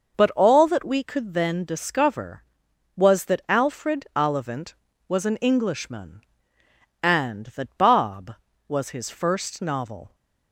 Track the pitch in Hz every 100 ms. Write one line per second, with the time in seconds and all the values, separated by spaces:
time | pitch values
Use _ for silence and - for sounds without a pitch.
0 | _ - 208 - 202 277 320 349 - 269
1 | - 285 220 175 170 170 175 160 - -
2 | 294 - 90 - _ _ _ _ _ -
3 | 196 190 - - - 208 285 - 302 302
4 | - 147 151 143 123 120 170 _ _ _
5 | _ 185 208 220 247 254 220 143 - 117
6 | 87 104 _ _ _ _ _ _ _ _
7 | 170 170 127 104 110 - 131 _ 196 240
8 | 110 98 95 - _ _ _ 143 131 131
9 | - - 170 190 - - 170 139 113 101
10 | - _ _ _ _